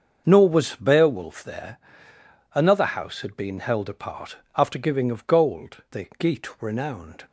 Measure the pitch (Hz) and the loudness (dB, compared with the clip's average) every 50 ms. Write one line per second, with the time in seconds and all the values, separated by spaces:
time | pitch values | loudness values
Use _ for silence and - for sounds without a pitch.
0 | _ _ _ _ _ 156 185 202 196 180 160 165 131 - - _ 98 131 143 156 | _ _ _ _ _ 6 8 8 8 6 4 2 0 0 -8 _ 2 4 6 6
1 | 165 156 123 92 87 78 - - - - - - - - 117 _ _ _ _ _ | 6 4 2 -4 -10 -12 -16 -16 -16 -14 -14 -14 -14 -16 -18 _ _ _ _ _
2 | - - _ _ _ _ _ _ _ _ _ 147 151 180 202 196 160 - - - | -20 -20 _ _ _ _ _ _ _ _ _ 2 4 4 4 4 2 -2 -4 -8
3 | - - - - - 101 104 - 101 98 95 92 - 120 120 107 101 104 101 _ | -10 -10 -12 -12 -12 -12 -10 -8 -8 -8 -8 -8 -4 -4 -2 -2 -4 -8 -10 _
4 | - 107 - - - - - - _ _ _ - 143 - - 139 123 160 143 135 | -12 -12 -12 -12 -16 -18 -18 -20 _ _ _ 0 0 0 -2 -6 -4 -2 -2 0
5 | 123 123 117 107 _ - 165 170 160 135 90 82 - - - - _ _ - - | -2 -2 -4 -6 _ 2 4 4 4 2 -2 -8 -14 -18 -20 -20 _ _ -12 -12
6 | 90 _ - _ - 165 147 - - - - _ 117 107 107 120 139 151 123 95 | -12 _ -10 _ -4 -4 -4 -4 -10 -18 -14 _ -8 -6 -6 -6 -6 -8 -10 -12
7 | 82 80 - - - _ | -16 -18 -20 -20 -20 _